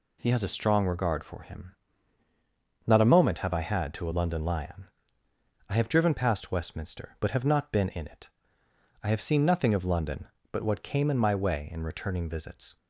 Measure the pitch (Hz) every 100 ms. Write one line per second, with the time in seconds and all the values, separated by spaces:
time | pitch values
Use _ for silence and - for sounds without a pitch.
0 | _ _ 123 120 - - 110 104 95 87
1 | 90 78 - - - 85 90 _ _ _
2 | _ _ _ _ _ _ _ _ - 110
3 | 110 175 139 82 92 82 82 101 73 -
4 | 82 82 85 80 78 82 71 - 95 _
5 | _ _ _ _ _ _ _ 104 113 165
6 | 165 147 127 104 - 90 - 85 78 -
7 | - _ 104 131 135 147 - 104 95 85
8 | 76 - - _ _ _ _ _ _ _
9 | 104 110 - 151 151 180 120 101 90 87
10 | 73 69 - _ _ 104 107 104 - 143
11 | 147 135 107 101 95 76 76 82 80 -
12 | 101 90 82 80 - - - -